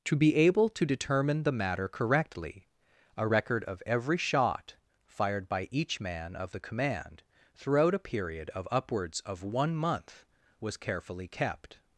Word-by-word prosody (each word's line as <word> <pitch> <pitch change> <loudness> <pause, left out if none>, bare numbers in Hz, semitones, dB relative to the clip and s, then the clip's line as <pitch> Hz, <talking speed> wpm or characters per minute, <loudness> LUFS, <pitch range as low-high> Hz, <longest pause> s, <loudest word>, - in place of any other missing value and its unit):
To 160 - +2
be 155 +1 +6
able 180 +8 +7
to 180 - 0
determine 140 +1 +1
the 150 - +3
matter 95 -6 -1
correctly, 115 - -1 0.5
a 110 +2 0
record 110 0 +2
of 95 -2 -9
every 120 +9 +1
shot - - +1 0.3
fired 100 -2 -3
by 95 0 -2
each 150 +5 -1
man 85 0 -7
of 95 0 -8
the - - -9
command, - - -4 0.3
throughout 150 +6 +4
a 195 - -5
period 80 -8 -5
of 95 - -8
upwards 110 -10 -1
of 95 -2 -9
one 135 +11 0
month, 160 +1 -3 0.4
was - - -5
carefully 90 0 -6
kept. - - -5
115 Hz, 155 wpm, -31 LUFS, 95-150 Hz, 0.5 s, able